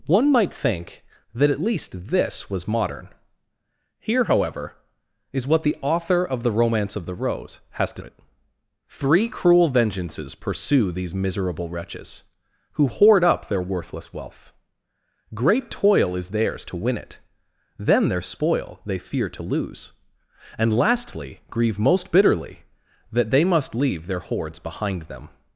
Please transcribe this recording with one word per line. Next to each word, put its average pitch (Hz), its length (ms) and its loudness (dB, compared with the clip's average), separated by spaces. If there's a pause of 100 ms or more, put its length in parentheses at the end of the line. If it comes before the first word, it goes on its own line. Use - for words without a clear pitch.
One 247 240 4
might 233 220 2
think - 520 -4 (280)
that 139 180 2
at 123 100 -2
least 151 460 -4
this 143 420 -2
was 95 180 -4
modern. 95 420 -2 (920)
Here, 240 260 0
however, 82 520 0 (560)
is 131 160 -2
what 151 140 2
the 151 200 0
author 170 420 0
of 123 180 -4
the 117 100 2
Romance 110 440 2
of 90 100 -6
the 95 80 -6
Rose 107 460 -6 (120)
has - 200 -2
to - 100 -10
it: - 100 -16 (760)
Three 175 440 2
cruel 175 400 4
vengeances 92 680 -2
pursue 104 540 0
These 90 220 -4
miserable 92 560 -2
wretches - 540 -10 (480)
who 143 160 2
Hoard 202 360 6
up 135 240 2
their 95 140 0
worthless 90 500 -6
wealth: - 400 -12 (800)
great 156 380 2
toil 135 440 2
Is 90 140 -4
theirs 104 380 -2
to - 100 -6
win 107 220 -2
it; - 220 -14 (580)
then 160 320 2
their 92 100 0
spoil 98 640 -4
They 98 140 -2
fear 110 320 -4
to - 120 -10
lose; 95 500 -6 (680)
and 113 180 2
lastly, 117 720 -2
grieve 113 300 0
Most 135 340 2
bitterly 160 460 2 (520)
that 110 200 0
they 139 140 4
must 175 300 0
leave 107 320 0
Their 90 140 -2
hoards 82 380 -6
behind 90 460 -4
them. 67 260 -14 (240)